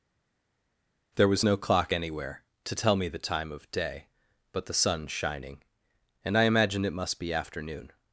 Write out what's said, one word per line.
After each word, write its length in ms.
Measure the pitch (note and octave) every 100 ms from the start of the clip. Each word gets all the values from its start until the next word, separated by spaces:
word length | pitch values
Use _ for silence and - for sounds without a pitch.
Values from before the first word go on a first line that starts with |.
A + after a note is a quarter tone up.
| _ _ _ _ _ _ _ _ _ _ _
There 120 | - G2+
was 180 | G2
no 140 | G#2+ G2
clock 360 | - F#2 F2
anywhere 520 | F2 E2 D2+ C2+ C#2+ _ _
to 100 | -
tell 200 | - A2
me 140 | G2 F2+
the 80 | E2
time 340 | - E2 D#2
of 200 | D2 -
day, 360 | F#2+ D#2+ C#2 _ _ _ _ _
but 140 | F#2 -
the 80 |
sun 320 | F2 G2+ E2 D2+
shining, 560 | - D#2 C#2+ C2 C#2 _ _ _ _ _ _
and 140 | F#2 G#2+
I 60 |
imagined 420 | A2+ A2+ G#2+ G2
it 80 | G2
must 260 | E2+ F2+ -
be 140 | E2+
afternoon. 580 | D#2+ D#2 E2 D#2 D#2+ - _ _